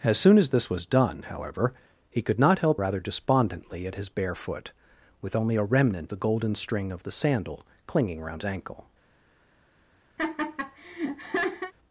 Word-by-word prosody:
As 110 -2 +5
soon 195 - +10
as 180 -9 +4
this 125 -3 +4
was 90 -1 -5
done, 130 -2 +2
however, - - -3 0.4
he - - -3
could - - -1
not 185 +8 +6
help 155 -8 +2
rather 95 0 -2
despondently 90 - 0
at 95 - -7
his 100 0 -8
bare 95 -3 -3
foot, - - -9 0.5
with 95 - -9
only 110 0 0
a 105 - +1
remnant 105 - +1
the 105 -2 -10
golden 110 0 0
string 100 -2 +2
of 90 -1 -11
the - - -10
sandal 145 -6 +1 0.2
clinging 80 -2 -1
round 80 +1 -10
ankle. 95 -4 -8
105 Hz, 150 wpm, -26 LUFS, 95-130 Hz, 0.5 s, soon